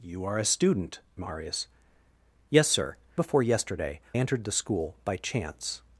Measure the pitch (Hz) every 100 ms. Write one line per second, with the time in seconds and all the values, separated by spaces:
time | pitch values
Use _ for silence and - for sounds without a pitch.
0 | 87 90 92 107 107 - 185 123 85 -
1 | _ - 90 80 78 - - _ _ _
2 | _ _ _ _ _ 147 151 - 69 -
3 | - - 165 147 117 113 - 90 73 73
4 | - 120 127 127 107 - - 95 78 -
5 | - 95 - 120 80 - - - -